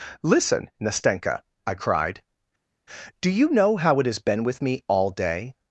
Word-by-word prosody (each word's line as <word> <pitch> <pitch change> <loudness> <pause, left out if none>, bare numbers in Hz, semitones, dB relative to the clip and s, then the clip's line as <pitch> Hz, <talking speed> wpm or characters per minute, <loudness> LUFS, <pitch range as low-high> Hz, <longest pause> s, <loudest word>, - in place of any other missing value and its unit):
Listen, 485 +9 +2
Nastenka!" - - -1 0.2
I - - -2
cried." - - -2 1.0
Do 180 - +1
you 255 - +3
know 215 -5 +4
how 160 -7 +3
it 135 - 0
has 115 -3 -1
been 110 0 -1
with 125 +2 -3
me 130 -1 -2
all 95 0 +2
day." 95 +7 -4
130 Hz, 160 wpm, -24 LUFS, -, 1.0 s, know